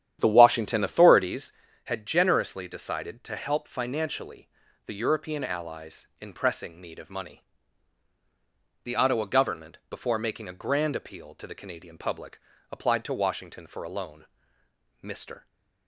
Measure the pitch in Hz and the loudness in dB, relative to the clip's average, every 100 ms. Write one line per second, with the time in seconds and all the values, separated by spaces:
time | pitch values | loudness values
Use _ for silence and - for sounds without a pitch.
0 | _ - 113 110 117 - 104 107 98 - | _ 0 6 10 10 8 0 0 0 8
1 | 175 113 90 120 - _ _ _ - 117 | 10 10 6 -6 -10 _ _ _ -8 -8
2 | 104 165 190 135 101 95 92 90 - 80 | -2 0 2 2 0 -8 -10 -10 -6 -6
3 | 82 76 - 107 - 151 - - 123 143 | -6 -12 -12 -10 -4 -4 -4 -8 -6 -4
4 | 156 - 80 69 - _ _ _ - 101 | -4 -6 -10 -14 -20 _ _ _ -12 -4
5 | 120 151 - 151 107 90 85 80 80 - | -2 -2 -2 -6 -4 -6 -6 -10 -12 -16
6 | - _ 107 92 127 - 92 85 87 80 | -20 _ -16 0 0 0 -10 -12 -14 -14
7 | 82 95 90 - _ _ _ _ _ _ | -10 -10 -10 -14 _ _ _ _ _ _
8 | _ _ _ _ _ _ _ _ 120 113 | _ _ _ _ _ _ _ _ -4 2
9 | 131 120 104 131 131 82 80 - _ 101 | 2 2 2 2 2 -4 -12 -20 _ -6
10 | 123 110 113 - 101 90 113 143 151 117 | -2 0 -2 -6 -12 -8 -2 0 0 -4
11 | - 95 76 76 95 90 101 85 85 82 | -8 -14 -14 -14 -14 -12 -12 -12 -14 -6
12 | - 82 71 - _ _ _ - 123 117 | -6 -6 -10 -18 _ _ _ -4 0 0
13 | 127 120 95 92 87 - 82 98 85 98 | -2 0 0 -2 -12 -16 -12 -10 -6 -6
14 | 87 76 - _ _ _ _ _ _ _ | -8 -12 -20 _ _ _ _ _ _ _
15 | 104 98 - - _ _ _ _ | -12 -10 -10 -14 _ _ _ _